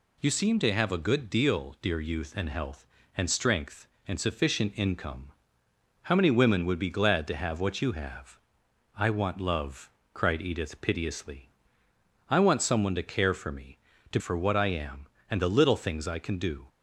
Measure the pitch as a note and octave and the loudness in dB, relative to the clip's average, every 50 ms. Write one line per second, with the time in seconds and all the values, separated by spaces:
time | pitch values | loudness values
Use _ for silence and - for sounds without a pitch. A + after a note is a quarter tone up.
0 | _ _ _ _ - D3 - - G3 G#3+ A3+ G#3+ - A2+ G2 G#2+ A2 A2 F#2 E2+ | _ _ _ _ -2 -2 0 2 0 2 2 2 2 2 2 2 0 0 -2 -2
1 | D#2 G2+ B2+ D3+ C3 F#2+ - A2 C#3 C#3+ G#2+ D#2 C2+ C2+ - _ - F#2 E2+ D#2+ | 2 0 0 0 0 -2 0 2 4 4 2 0 -2 -8 -14 _ -2 -2 -2 -2
2 | D#2 D#2+ E2 D#2+ D2+ - - G2+ - D#2 D2 E2+ D2 C#2 C#2+ - _ _ _ _ | -2 -2 -4 -4 -4 -6 -6 -6 -6 -4 -4 -6 -6 -6 -8 -14 _ _ _ _
3 | _ _ _ - F#2+ E2 - - - B2+ G#2+ E2 D2 - - - - _ _ _ | _ _ _ -4 -2 -2 -2 0 2 2 2 2 0 -8 -14 -20 -20 _ _ _
4 | _ - G2 - - A2+ - - D#3+ D#3 - - A2+ G2 - - G2+ G2 F2+ - | _ -6 -6 -2 -2 -4 0 2 0 0 2 0 -2 -2 0 0 0 0 0 -2
5 | - D2+ C#2 B1+ C#2 C#2+ _ _ _ _ _ _ _ _ _ _ _ _ _ _ | -6 -10 -10 -12 -14 -18 _ _ _ _ _ _ _ _ _ _ _ _ _ _
6 | _ - F3 F#3+ G3 D#3+ A#2+ A2+ B2+ A#2 G#2 F2+ F2 F2 F#2 D#2+ F#2+ F2+ D2+ G2 | _ 0 2 4 4 6 6 6 6 6 4 2 2 0 0 -2 -2 -4 0 2
7 | G2+ G#2+ G2 D#2+ D2+ - - D#2+ F2+ E2 E2 D#2+ F#2 G2 G2 - C#3 C3 F#2+ D#2+ | 2 2 2 2 0 -4 -6 -4 -4 -4 -2 -2 -2 -2 -2 -2 -4 -4 -4 -4
8 | D2 C2+ C#2 - - - - _ _ _ _ _ _ _ _ _ _ _ _ - | -8 -10 -12 -14 -18 -20 -20 _ _ _ _ _ _ _ _ _ _ _ _ -2
9 | G#2 A2+ G#2+ G#2 G2+ F#2 E2+ F#2+ F#2+ F2+ F2 D#2+ D2 C#2+ C#2 - - - _ _ | 0 0 2 0 0 -2 -2 -2 -2 0 0 0 -2 -4 -8 -14 -18 -20 _ _
10 | _ _ _ - - F2+ E2 D#2+ F#2 F2+ E2 E2 D#2+ - - - - - G2 F2 | _ _ _ 0 0 2 2 0 -2 -4 -4 -4 -6 -6 -8 -4 -2 -2 -2 0
11 | E2 D#2 C#2+ - - - C#2+ C2+ - _ _ _ _ _ _ _ _ _ _ _ | -2 -4 -6 -8 -12 -14 -16 -16 -18 _ _ _ _ _ _ _ _ _ _ _
12 | _ _ _ _ _ _ C3 E3+ G3+ G3 D#3 B2 - - B2+ A2 G2+ G2 F#2 F2 | _ _ _ _ _ _ 2 4 6 4 4 2 2 2 2 2 2 2 0 -2
13 | E2 - - - G2 F#2+ F2+ - - - C#2+ C2+ C2 C2+ - _ _ _ _ _ | -4 -4 0 2 2 2 2 0 -6 -8 -8 -8 -12 -16 -20 _ _ _ _ _
14 | _ - - A#2 - - F2+ E2+ F2 G2+ G#2 G#2 G2+ G2+ F2+ D#2 D2 C#2+ C#2 C#2 | _ -4 -4 -4 -2 -2 -4 0 0 2 2 2 2 2 0 -2 -6 -8 -12 -14
15 | C#2 _ _ _ _ _ A2 F#2+ F2+ F2+ G2 C3 D#3 C#3+ A2 - - - D#2+ D#2+ | -18 _ _ _ _ _ -2 0 0 2 4 6 6 6 4 2 0 -6 -4 -4
16 | D2+ F2 E2 E2 - - G#2 F2 G2 F2+ D2 C2+ C2+ - _ _ | -6 -6 -6 -6 -6 -6 -4 -2 -2 -4 -4 -6 -12 -20 _ _